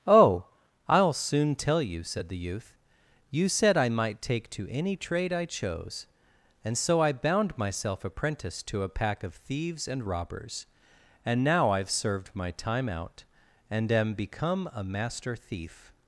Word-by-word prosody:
"Oh! 95 - +10 0.4
I'll 185 -4 +7
soon 145 +2 +2
tell 150 +4 +2
you", 85 - -4
said 85 +1 -6
the 95 - -7
youth. 90 +6 -8 0.6
"You 170 +7 +2
said 205 +2 +6
I 130 - +5
might 110 -2 -1
take 120 -5 -3
to 100 - -8
any 160 - -2
trade 175 +1 -2
I 175 -1 0
chose, 170 - -6 0.6
and 110 +2 -2
so 165 +7 +4
I 155 -2 +5
bound 160 - +1
myself 95 -1 -3
apprentice 145 - -4
to 105 - -4
a 95 - -2
pack 105 +3 -2
of 90 -4 -8
thieves 160 +3 -5
and 130 -5 -5
robbers, 85 -2 -6 0.6
and 120 +2 +2
now 160 -5 +5
I've 95 0 0
served 100 -2 0
my 90 -2 -5
time 110 +8 -2
out, 85 -6 -8 0.4
and 110 +2 -1
am 110 -1 +3
become 165 - -3
a 105 -4 -7
Master 115 +5 -4
Thief." 95 -7 -12
115 Hz, 165 wpm, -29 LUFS, 100-155 Hz, 0.6 s, Oh